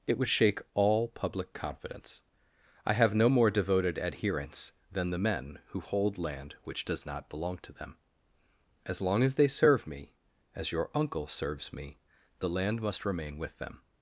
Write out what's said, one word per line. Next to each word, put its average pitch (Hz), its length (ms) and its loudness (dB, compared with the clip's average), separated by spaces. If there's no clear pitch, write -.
It 117 100 2
would 123 100 2
shake - 340 4
all 107 340 4
public 95 460 -6
confidence. - 680 -8
I - 80 2
have 110 200 6
no 110 160 6
more 120 220 6
devoted 92 480 2
adherents 82 760 -2
than 90 200 -2
the 87 80 -2
men 80 400 -2
who 92 120 -6
hold 101 380 0
land 73 460 -6
which - 200 -8
does 82 200 -4
not 71 260 -8
belong 87 280 -4
to - 140 -16
them. 71 240 -14
As 92 160 -4
long 98 200 2
as 131 120 2
they 143 140 4
serve 139 380 4
me, 71 280 -12
as 80 160 -6
your 82 220 -2
uncle 143 340 -2
serves - 460 -6
me, 71 240 -12
the 90 80 -2
land 98 320 -2
must 107 240 -4
remain 78 340 -4
with 78 200 -8
them. - 240 -12